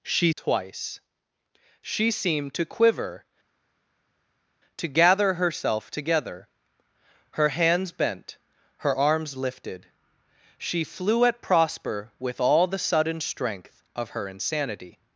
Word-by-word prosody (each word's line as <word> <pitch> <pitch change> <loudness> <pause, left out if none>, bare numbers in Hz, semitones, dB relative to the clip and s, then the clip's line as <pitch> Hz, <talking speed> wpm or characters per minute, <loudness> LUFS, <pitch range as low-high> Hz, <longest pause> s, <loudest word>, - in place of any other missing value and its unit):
She 170 -1 +3
twice. 95 0 -3 0.8
She 220 +2 +1
seemed 160 -10 -1
to 170 - -1
quiver, 230 +6 +1 1.5
to 170 - -3
gather 185 +6 +5
herself 170 -11 -1
together, 150 - -2 0.8
her 150 -1 +2
hands 170 +4 +2
bent, - - -4 0.4
her 140 -2 0
arms 150 +1 +1
lifted. 130 -8 -6 0.7
She 170 -2 -2
flew 215 +9 +1
at 240 -1 +2
Prosper 160 - +1
with 125 0 -5
all 155 +8 +5
the 195 +2 -3
sudden 160 -2 +1
strength 105 - -5
of 120 -2 -5
her 100 - -5
insanity. 100 - -4
155 Hz, 110 wpm, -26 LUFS, 130-175 Hz, 1.5 s, gather